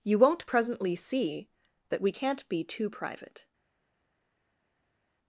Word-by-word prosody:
You 210 Hz, -1 st, +3 dB
won't 270 Hz, +9 st, +6 dB
presently 230 Hz, -7 st, +1 dB
see 220 Hz, +10 st, 0 dB, 0.4 s
that -, -, -3 dB
we 200 Hz, 0 st, +3 dB
can't 275 Hz, +6 st, -3 dB
be 170 Hz, -3 st, -2 dB
too 215 Hz, +4 st, -3 dB
private. -, -, -11 dB
225 Hz, 115 wpm, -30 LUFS, 195-260 Hz, 0.4 s, won't